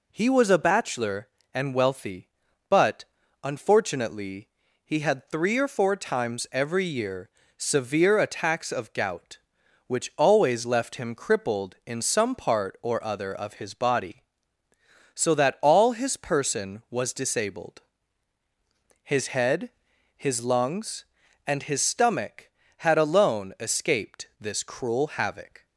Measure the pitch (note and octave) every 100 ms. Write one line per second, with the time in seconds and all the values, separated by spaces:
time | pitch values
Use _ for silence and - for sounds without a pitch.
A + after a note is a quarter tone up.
0 | _ - A#3 C4 G#3+ F3 E3+ G3+ - -
1 | G#2+ G2 - _ _ B2+ C#3 B2+ C3 C3+
2 | G#2 F#2 _ _ _ _ _ G3 A#2+ -
3 | - _ _ _ C#3 C#3+ - G#3+ - C#3
4 | A2 G#2 G2 F#2+ - _ _ _ _ D3+
5 | D3+ C3 _ D#3 F3+ A#3+ C#4 - F#3+ G3
6 | - C3 A#2+ A#2 - C3 C#3+ F#3 F#3 C3
7 | G2+ F#2 F#2+ _ _ _ - D3 A#2+ D3+
8 | F3+ G#3 C#3+ - E3 E3 - - A2 -
9 | G2+ F2 _ - _ _ _ _ _ B2
10 | - - D#3+ G#3+ D3+ A#2 A#2+ A#2+ A#2 -
11 | A#2 A#2 - G#3+ F3 G2+ F#2+ - - A#2
12 | - - A#3 B3+ - A2 G2 - A#2 A2+
13 | G#2+ G2+ F#2+ - G#2 - G2+ - B2 A#2+
14 | F#2+ - _ _ _ _ _ _ _ _
15 | _ - E3 D3 C3+ - C#3+ E3+ A#3 A3+
16 | C4 - - D3+ B2+ A#2 F#2+ G#2 _ A#2+
17 | B2+ - C3 B2 G2+ F2 F2+ - _ _
18 | _ _ _ _ _ _ _ _ _ _
19 | - C#3 - C3 B2 E3 A#3+ _ _ _
20 | _ _ C#3+ A#2+ A#2+ B2 B2+ F#3+ A3 -
21 | _ _ _ _ - C#3+ D3 C#3 - -
22 | A#3+ D#3+ G2+ - - _ _ _ E3 D#3
23 | D3+ F#3 F#3+ G#2+ F#2+ - A2+ - - B2+
24 | F2+ - - _ G#2 G2 - - B2 A#2+
25 | D3 - G#2 F2+ E2+ - _